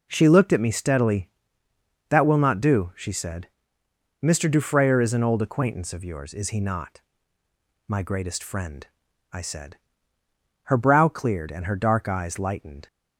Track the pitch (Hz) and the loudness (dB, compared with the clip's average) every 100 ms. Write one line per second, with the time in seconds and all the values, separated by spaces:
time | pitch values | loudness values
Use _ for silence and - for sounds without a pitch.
0 | _ - 156 175 196 147 113 - - 135 | _ 4 8 8 6 2 0 -2 0 2
1 | 113 101 87 _ _ _ _ _ _ _ | 2 0 -4 _ _ _ _ _ _ _
2 | _ 151 143 151 139 98 143 123 87 - | _ 2 4 4 2 2 2 2 0 -8
3 | - 98 87 85 - _ _ _ _ _ | -10 -8 -8 -10 -14 _ _ _ _ _
4 | _ _ 147 170 170 147 - 143 135 131 | _ _ 0 0 2 0 2 2 4 4
5 | 117 120 117 113 107 - 127 - 87 87 | 2 0 0 0 -2 -4 -4 -6 -10 -10
6 | 90 76 71 - 92 110 98 90 76 - | -10 -12 -12 -10 -6 -4 -4 -4 -8 -16
7 | _ _ _ _ _ _ _ _ - 101 | _ _ _ _ _ _ _ _ -6 -6
8 | 90 95 90 - - 101 87 71 - _ | -4 -6 -6 -8 -8 -8 -8 -12 -20 _
9 | _ _ _ 92 - 80 71 - _ _ | _ _ _ -12 -10 -12 -14 -20 _ _
10 | _ _ _ _ _ _ - 127 127 143 | _ _ _ _ _ _ -2 0 4 4
11 | 160 - 127 92 78 78 90 98 110 110 | 2 0 -4 -4 -6 -10 -6 -2 0 0
12 | - 92 87 - 95 101 80 71 - _ | -2 -6 -6 -6 -6 -6 -12 -18 -20 _
13 | _ | _